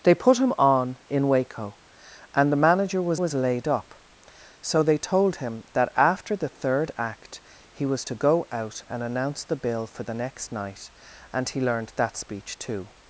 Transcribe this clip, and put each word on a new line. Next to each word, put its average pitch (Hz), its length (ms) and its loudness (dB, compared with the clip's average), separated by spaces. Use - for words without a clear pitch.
They 175 120 8
put 254 240 4
him 254 180 2
on 131 400 2
in 139 180 0
Waco, 127 500 0
and 143 180 4
the 147 120 2
manager 185 400 2
was 175 180 -2
was 170 180 -2
laid 127 340 0
up, 135 280 -2
so 156 220 0
they 151 160 4
told 190 380 2
him 113 360 -8
that 123 240 2
after 180 400 2
the 147 120 -4
third 143 500 -2
act - 420 -8
he 143 160 -4
was 135 180 -2
to 117 120 -8
go 156 340 2
out 113 380 -8
and 120 160 -6
announce 127 400 -4
the 156 120 -4
bill 117 300 -4
for - 160 -14
the 113 120 -8
next 120 360 -8
night, 101 400 -10
and 127 160 -2
he 139 120 -6
learned 117 340 -2
that 117 220 -2
speech, - 420 -12
too. 104 320 -8